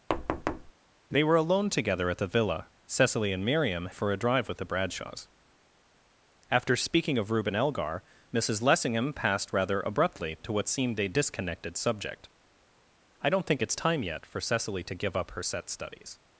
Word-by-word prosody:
They 140 +3 +5
were 160 +2 +6
alone 185 +5 +3
together 95 - +1
at 90 - -2
the 100 -4 -2
villa; 105 -8 +1 0.2
Cecily 105 -4 +3
and 95 +1 -3
Miriam 115 - +1
for 100 +3 -2
a - - 0
drive 120 +3 +2
with - - -7
the - - -5
Bradshaws. 90 0 -4 1.3
After 125 0 +4
speaking 160 -1 +2
of 110 0 -2
Reuben 105 -2 +1
Elgar, 140 +4 -1 0.3
Missus 115 -1 0
Lessingham 135 -2 +3
passed 100 -7 0
rather 100 0 +1
abruptly 80 0 0
to - - -5
what 105 -1 0
seemed 125 -5 0
a 100 - +2
disconnected 90 -9 -2
subject. 115 -4 -3 0.9
"I - - +2
don't 190 -2 +2
think 155 -4 +1
it's 110 - +1
time 165 -5 +1
yet 80 -3 -6
for - - -8
Cecily 110 -6 -1
to 95 - -7
give 90 - -3
up - - -3
her - - -7
set - - -4
studies. - - -9
110 Hz, 170 wpm, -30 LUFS, 95-135 Hz, 1.3 s, were